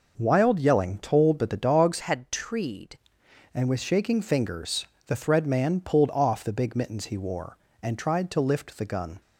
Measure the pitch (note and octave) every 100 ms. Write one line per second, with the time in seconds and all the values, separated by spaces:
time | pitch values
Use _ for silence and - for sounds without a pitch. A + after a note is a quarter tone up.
0 | _ - A2+ E3+ A#3 G3 C#3 A#2 F#2 G2+
1 | - D3 D#3 D3+ A2+ - B2 D3+ E3+ E3
2 | - C#3 C3 - - A3+ D#3+ F#2+ F2 -
3 | _ _ _ - _ B2 B2+ C3 - F3+
4 | G#3 A#3 - C#3+ G2+ F2 F2 - - _
5 | _ B2+ - D#3 D3+ B2+ C3+ F3+ - D3+
6 | D3 C#3 C3+ G#2+ - G#2+ B2 A#2+ B2 A2
7 | - G2+ F#2+ F2+ F2+ - _ _ A2+ A2+
8 | D#3 E3+ F3+ E3 C3+ C#3+ - - G#2 F#2+
9 | E2 F#2+ _